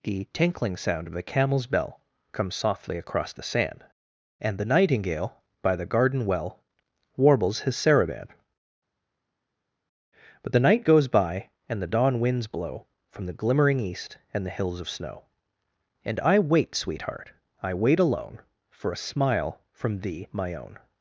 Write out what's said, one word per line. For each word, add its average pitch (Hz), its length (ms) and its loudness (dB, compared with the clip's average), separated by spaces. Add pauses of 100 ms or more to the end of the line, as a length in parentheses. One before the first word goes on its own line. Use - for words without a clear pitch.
The 98 300 -4
tinkling 135 440 -2
sound 85 280 -4
of 82 80 -12
the 87 80 -6
camel's 135 460 0
bell - 340 -2 (300)
Comes 95 240 -4
softly 98 420 -2
across - 360 -4
the - 100 -14
sand, - 420 -4 (540)
And 104 180 -2
the 101 80 -2
nightingale 107 760 0 (180)
by 92 140 2
the 87 100 -6
garden 127 400 0
well 90 340 -2 (560)
warbles 127 520 4
his 127 100 -4
saraband, 87 520 2 (2250)
But - 80 -4
the 123 80 4
night 175 240 4
goes 156 240 6
by 95 420 2 (200)
and 107 120 -4
the 90 60 -2
dawn 120 320 2
winds 123 280 0
blow 82 400 -8 (220)
From - 160 -10
the 90 80 -6
glimmering 135 460 2
East 92 380 -8 (160)
and 101 120 -2
the - 120 -6
Hills 90 240 -2
of 82 80 -8
Snow, - 340 -10 (800)
And 113 160 -4
I 185 200 4
wait, 156 360 2
sweetheart, - 560 -6 (320)
I 92 100 -2
wait 120 280 4
alone, 98 400 -2 (280)
For - 220 -4
a 87 60 -8
smile 113 640 -2 (100)
from 107 280 -4
thee, 92 340 -6
my 90 220 -4
own! 60 220 -14 (240)